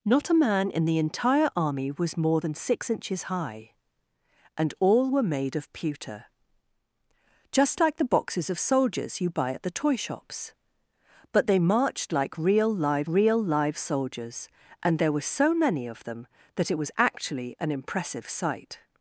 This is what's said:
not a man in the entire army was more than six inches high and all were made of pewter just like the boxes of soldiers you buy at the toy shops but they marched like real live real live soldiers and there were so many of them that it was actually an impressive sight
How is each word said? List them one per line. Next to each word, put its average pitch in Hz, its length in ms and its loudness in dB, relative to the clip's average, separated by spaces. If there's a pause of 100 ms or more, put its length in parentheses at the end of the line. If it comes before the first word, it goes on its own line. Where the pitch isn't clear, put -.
not 277 280 2
a 330 80 6
man 202 320 2
in 165 140 0
the 165 120 2
entire 254 580 2
army 139 360 -2
was 165 260 -4
more 160 240 2
than 156 140 -4
six - 360 -4
inches 196 340 -4
high 123 500 -8 (800)
and 165 240 0
all 233 300 4
were 233 260 2
made 135 200 -2
of 147 160 -4
pewter 127 540 -6 (1300)
just - 280 2
like 320 160 2
the - 160 0
boxes - 360 0
of 175 120 -4
soldiers 254 600 0
you 175 80 0
buy 135 240 -2
at - 120 -10
the 180 80 -4
toy 294 240 0
shops - 580 -10 (760)
but 208 160 4
they 196 100 4
marched 202 540 2
like 139 260 -2
real 208 340 2
live 147 380 0
real 214 340 4
live 151 380 0
soldiers 127 720 -6 (340)
and 165 160 2
there 156 140 2
were 147 200 -4
so 302 200 2
many 226 340 0
of 117 180 -12
them 117 220 -10 (280)
that 175 160 -2
it 156 80 0
was 147 180 -4
actually 127 640 -2
an 156 100 -2
impressive 139 580 -6
sight - 500 -6 (220)